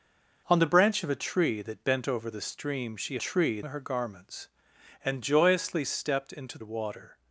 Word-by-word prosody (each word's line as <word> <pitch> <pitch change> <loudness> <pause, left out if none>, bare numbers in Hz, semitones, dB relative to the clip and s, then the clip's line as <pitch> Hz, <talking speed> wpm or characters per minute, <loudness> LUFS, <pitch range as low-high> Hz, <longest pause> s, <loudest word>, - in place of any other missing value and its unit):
On 175 -1 +6
the 165 - +5
branch 190 +5 +6
of 170 - -5
a 140 - 0
tree 125 - 0
that 110 +1 -11
bent 130 -2 +1
over 115 -4 -2
the 105 -2 -10
stream 125 -4 -5
she 130 - -4
tree 125 - 0
her 145 0 -7
garments, 120 -9 -6 0.5
and 135 -3 -3
joyously 165 0 +4
stepped 135 0 -2
into 130 -4 -11
water. 110 -1 -8
135 Hz, 165 wpm, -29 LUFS, 115-155 Hz, 0.5 s, On